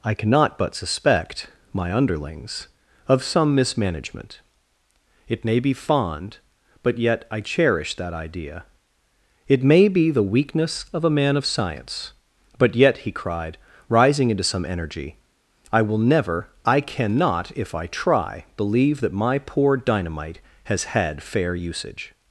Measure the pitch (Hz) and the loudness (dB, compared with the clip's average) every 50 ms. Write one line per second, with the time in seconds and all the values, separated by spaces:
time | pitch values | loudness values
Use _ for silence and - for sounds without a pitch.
0 | - 113 107 - 107 107 123 151 151 - - - 98 - - - 92 - - - | -2 -4 -4 0 0 2 4 4 4 2 0 -2 -4 -4 -4 -8 -8 -8 -8 -2
1 | - 147 120 82 - - - - - - _ _ _ _ - 95 87 87 95 120 | 2 2 2 2 0 -6 -14 -16 -16 -16 _ _ _ _ -6 -6 -4 -2 0 0
2 | 139 117 85 76 69 76 80 76 113 113 - - - _ _ _ _ _ _ _ | 0 0 -2 -4 -6 -10 -12 -14 -14 -12 -14 -14 -14 _ _ _ _ _ _ _
3 | _ - 135 127 - - - 175 156 151 143 139 127 - - 120 104 95 85 78 | _ 2 2 2 2 -2 0 2 2 4 4 2 2 0 0 -2 -2 -2 -4 -6
4 | - - - - - - - - _ _ _ _ _ _ _ _ _ _ _ _ | -10 -12 -14 -14 -16 -18 -20 -20 _ _ _ _ _ _ _ _ _ _ _ _
5 | _ _ _ _ _ - 117 - - 113 113 123 127 139 131 - - - 151 139 | _ _ _ _ _ -6 -6 -4 0 0 0 2 2 0 -2 -2 0 0 2 2
6 | 110 85 78 76 90 104 - - _ _ _ _ _ _ _ _ - 123 120 113 | 2 -2 -4 -8 -10 -12 -14 -18 _ _ _ _ _ _ _ _ -2 -2 -2 0
7 | 117 117 117 - - _ 110 107 101 - - - 165 139 101 80 76 - - - | 0 0 0 0 -4 _ -8 -8 -6 -4 -2 2 2 2 2 0 -2 -8 -8 -8
8 | 90 87 85 80 82 80 82 92 78 71 78 90 - _ _ _ _ _ _ _ | -8 -8 -8 -8 -10 -10 -10 -10 -10 -10 -12 -16 -18 _ _ _ _ _ _ _
9 | _ _ _ _ _ _ _ _ _ - 139 127 127 139 151 175 202 214 185 185 | _ _ _ _ _ _ _ _ _ 2 2 4 6 6 8 8 6 6 4 4
10 | 160 160 147 123 104 95 104 127 147 - - 160 160 156 - - - - - 165 | 2 4 2 2 2 2 2 0 0 0 -2 -2 -2 -2 -4 -10 -10 -8 -6 -2
11 | 160 165 151 143 139 143 143 143 139 - - - 107 87 78 65 - - - - | 0 2 2 2 2 2 0 0 -2 -2 -2 -2 -4 -4 -6 -10 -12 -12 -12 -12
12 | - - - _ _ _ _ _ _ _ _ - 131 117 92 117 135 135 - - | -12 -14 -18 _ _ _ _ _ _ _ _ 2 2 2 6 6 6 6 6 0
13 | - 104 - - - 92 85 82 82 78 78 _ _ _ - - _ _ 113 113 | -8 -8 -8 -6 -6 -6 -6 -6 -6 -8 -10 _ _ _ -20 -20 _ _ 4 6
14 | 123 139 147 143 131 120 107 92 87 - - 92 85 73 90 87 82 76 - 82 | 6 6 4 4 2 2 2 0 -2 -2 -2 -4 -4 -4 -4 -6 -6 -6 -8 -10
15 | 69 65 - _ _ _ _ _ _ _ _ _ _ - - 113 110 104 107 110 | -10 -10 -12 _ _ _ _ _ _ _ _ _ _ 0 2 2 2 2 2 2
16 | 113 120 151 160 101 90 82 87 90 - _ _ _ 120 127 143 143 - - - | 4 4 4 4 2 0 -2 -4 -4 -8 _ _ _ 2 2 2 0 -2 -4 -2
17 | 120 101 107 135 180 147 90 85 87 - - - - - - 82 82 85 - - | 0 0 2 2 2 2 0 -2 -4 -6 -8 -8 -8 -6 -6 -8 -8 -6 -8 -2
18 | - 180 160 110 78 - - - - _ _ - 104 101 107 123 135 147 147 135 | 0 2 2 2 2 -2 -8 -14 -16 _ _ -4 -2 0 2 4 4 2 2 0
19 | 120 90 92 98 107 123 131 139 - - - - 139 139 139 131 - - 113 101 | -2 -2 -2 0 0 0 0 -2 -4 -2 0 2 2 2 2 2 0 0 0 0
20 | 87 82 80 76 76 78 82 - _ _ _ _ _ - 104 92 - - - 113 | -2 -4 -6 -8 -10 -10 -12 -16 _ _ _ _ _ -2 -2 -2 -2 -2 -2 -2
21 | 87 78 76 73 - - - 107 87 87 90 87 87 85 85 - - - - - | -2 -2 -4 -8 -12 -6 -4 -2 -2 -2 -2 -4 -6 -8 -8 -8 -12 -12 -14 -14
22 | - - _ _ _ _ | -16 -18 _ _ _ _